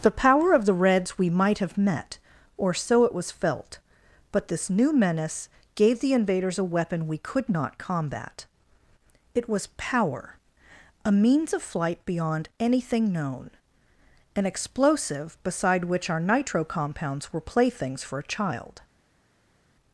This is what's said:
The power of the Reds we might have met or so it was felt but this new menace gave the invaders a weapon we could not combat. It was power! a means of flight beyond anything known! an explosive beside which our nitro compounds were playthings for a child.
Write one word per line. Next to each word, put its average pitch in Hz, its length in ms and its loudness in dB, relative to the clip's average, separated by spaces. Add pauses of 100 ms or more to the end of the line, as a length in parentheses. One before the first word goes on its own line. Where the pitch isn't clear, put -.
The 220 100 6
power 294 420 4
of 240 120 4
the 202 80 4
Reds 185 460 2
we 180 100 2
might 190 300 2
have 180 180 -4
met 196 400 -2 (400)
or 185 160 0
so 240 300 2
it - 100 2
was 175 180 -6
felt - 460 -4 (540)
but - 160 -2
this - 220 -4
new 233 240 2
menace 170 540 0 (280)
gave 233 240 4
the 269 140 0
invaders 185 440 0
a 196 60 -2
weapon 170 440 -2
we 156 100 -4
could - 320 -4
not 156 280 -2
combat. 151 680 -6 (920)
It 240 140 0
was 208 180 -2 (100)
power! 180 640 -2 (680)
a 208 60 2
means 247 420 4
of 370 80 -4
flight 170 420 -4
beyond 165 460 -4 (100)
anything 233 540 0
known! 143 380 -4 (840)
an 202 120 0
explosive 180 960 0
beside 180 420 0
which 180 240 -2
our 160 100 -2
nitro 190 440 0
compounds 147 680 -6
were 160 100 -4
playthings 160 640 0
for - 140 -8
a 143 100 -8
child. - 540 -6 (1120)